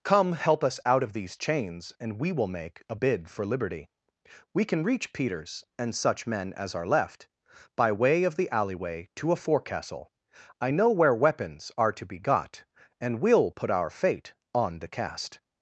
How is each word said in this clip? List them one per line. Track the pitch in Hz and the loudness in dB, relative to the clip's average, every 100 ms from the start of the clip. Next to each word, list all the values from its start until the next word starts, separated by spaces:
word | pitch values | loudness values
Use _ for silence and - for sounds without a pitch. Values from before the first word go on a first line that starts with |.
Come, | - 202 180 | 6 4 4
help | 170 165 156 | 2 2 4
us | 139 - | 2 0
out | 127 131 | 2 2
of | 123 | 2
these | 107 92 - | -4 -8 -6
chains, | - 156 98 85 - - | -2 -2 -2 -8 -14 -10
and | 113 107 | -8 -4
we | 170 | -2
will | 165 98 | 0 -2
make | 90 82 - - | -4 -8 -14 -12
a | |
bid | 110 131 104 82 | -2 0 0 -6
for | - | -6
liberty. | 101 127 101 82 - _ _ _ _ - _ | -4 -2 -2 -6 -12 _ _ _ _ -20 _
We | 180 | -2
can | 214 165 | 0 0
reach | 175 254 - | 0 -2 -4
Peters | - 127 87 80 - - - | -4 -4 -4 -10 -16 -16 -8
and | 120 | -6
such | 104 127 107 | 0 0 -2
men | - 107 95 | -4 -6 -6
as | - 98 | -8 -8
are | 87 85 | -6 0
left, | 147 92 - - _ _ - - | 0 0 -10 -20 _ _ -20 -10
by | - 113 | 0 0
way | 104 127 165 | 4 4 4
of | 180 156 | 2 0
the | 180 | -2
alleyway | 113 98 90 87 82 - - | 0 -2 -4 -6 -8 -12 -6
to | 151 | -2
a | 175 | -2
forecastle; | - 147 - 90 - 65 - _ _ - - _ | 2 0 0 -8 -6 -12 -14 _ _ -20 -20 _
I | 127 | 0
know | 151 226 | 4 4
where | 196 156 117 | 6 6 6
weapons | 147 - 90 73 - - | 4 2 -8 -8 -12 0
are | 110 | 0
to | - 92 | 0 -12
be | 92 | -6
got, | 104 117 - - _ _ _ _ | 0 0 0 -16 _ _ _ _
and | 123 117 | -4 0
we'll | 202 220 101 | 4 6 4
put | - - | -2 0
our | 95 80 | 0 0
fate | - 185 104 - _ _ | 0 -2 -2 -8 _ _
on | 123 101 82 | -2 -2 -4
the | 85 | -10
cast. | - 101 - - - _ _ | -6 -6 -6 -12 -14 _ _